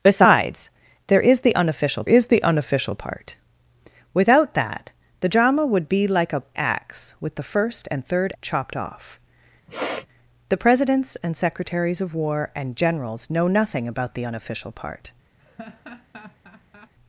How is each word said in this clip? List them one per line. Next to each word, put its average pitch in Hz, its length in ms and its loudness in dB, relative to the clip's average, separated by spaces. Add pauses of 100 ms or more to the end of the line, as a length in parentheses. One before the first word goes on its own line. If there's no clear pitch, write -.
Besides, 190 680 4 (360)
there 196 140 4
is 247 200 4
the - 140 2
unofficial 151 520 0
is 240 220 6
the 240 140 4
unofficial 143 520 0
part. - 420 -12 (760)
Without 247 420 4
that, 110 360 -4 (300)
the 180 80 0
drama 254 360 2
would 190 220 0
be 196 200 2
like 180 260 0
a 139 100 -4 (140)
acts, - 640 -6
with 156 160 -8
the 151 60 -8
first 208 500 -4
and 135 140 -6
third 185 360 -2
chopped - 360 -6
off. - 420 -10 (1300)
The 196 60 2
presidents 254 680 2
and 165 140 -4
secretaries 175 640 -2
of 175 140 -4
war 151 400 -2
and 131 220 -6
generals 139 520 -2
know 170 200 0
nothing 185 400 -2
about 120 260 -6
the 120 100 -6
unofficial 113 480 -8
part. - 400 -12 (2000)